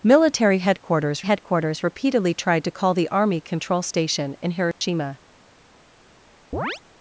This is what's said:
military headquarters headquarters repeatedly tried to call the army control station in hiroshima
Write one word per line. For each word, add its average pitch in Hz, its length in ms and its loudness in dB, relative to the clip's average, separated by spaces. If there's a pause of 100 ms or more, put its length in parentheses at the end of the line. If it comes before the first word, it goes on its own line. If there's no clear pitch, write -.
military 240 540 4
headquarters 165 640 0
headquarters 170 640 -2
repeatedly 185 520 0
tried 170 320 0
to 165 60 -2
call 185 220 0
the 170 140 0
army 196 320 0
control 175 420 -4
station - 600 -4
in 175 100 -2
hiroshima 170 680 -4 (1800)